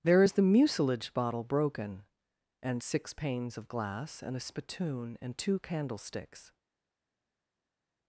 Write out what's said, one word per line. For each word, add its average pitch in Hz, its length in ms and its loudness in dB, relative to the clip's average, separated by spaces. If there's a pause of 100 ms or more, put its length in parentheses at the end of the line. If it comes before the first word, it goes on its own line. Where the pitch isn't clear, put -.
There 180 200 8
is 196 100 6
the 202 100 4
mucilage 185 680 4
bottle 117 320 -2
broken, 120 600 -2 (560)
and 123 200 -4
six - 300 -4
panes 123 460 -4
of 110 100 -12
glass, 113 540 -6
and 123 120 -8
a 127 60 -6
spittoon, 127 800 -8
and 123 160 -8
two 196 220 -2
candlesticks. - 960 -8 (1600)